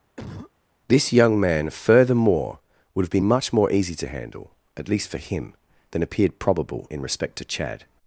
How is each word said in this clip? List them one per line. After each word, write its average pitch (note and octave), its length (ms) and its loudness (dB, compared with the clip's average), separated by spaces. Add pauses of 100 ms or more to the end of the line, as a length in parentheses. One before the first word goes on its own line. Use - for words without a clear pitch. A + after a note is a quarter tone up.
(880)
This B2+ 240 4
young A#2 280 6
man D#2+ 320 0
furthermore A2+ 880 2 (340)
would F#2+ 140 0
have G2 100 -2
been G2 100 2
much A#2+ 300 0
more G#2+ 180 2
easy F2+ 260 -2
to C#2+ 100 -8
handle, A1+ 440 -12 (280)
at C#2+ 100 -12
least G#2 220 -4
for - 80 -8
him, C#2 340 -8 (380)
than E2+ 120 -4
appeared F2+ 360 0
probable D#2+ 500 -4
in C#2+ 120 -10
respect - 380 -6
to - 60 -14
Chad. - 440 -10 (180)